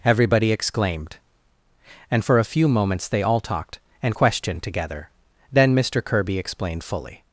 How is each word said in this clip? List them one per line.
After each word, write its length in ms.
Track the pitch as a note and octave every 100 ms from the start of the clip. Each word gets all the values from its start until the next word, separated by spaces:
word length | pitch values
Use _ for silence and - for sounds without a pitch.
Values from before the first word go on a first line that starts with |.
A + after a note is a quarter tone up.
Everybody 480 | A#2+ A2+ A#2 A2 A2
exclaimed 640 | A2 - - G2 E2 D2+ - _ _ _ _ _ _ - - -
and 120 | A#2+
for 140 | - A#2+
a 60 |
few 220 | A2 D#3+ D#3+
moments 400 | A2+ G2 F#2 -
they 160 | A2
all 160 | G2 A#2
talked 400 | - F2 - - _ _
and 120 | B2
questioned 500 | G#2+ B2 - - E2
together. 480 | G2 F2+ D#2+ D2 D2+ _ _ _ _
Then 220 | C3 C3+
Mister 260 | B2+ B2+ B2+
Kirby 380 | - A2 F#2+ F#2+
explained 440 | - - F#2 E2
fully. 400 | - F2+ B1+ - _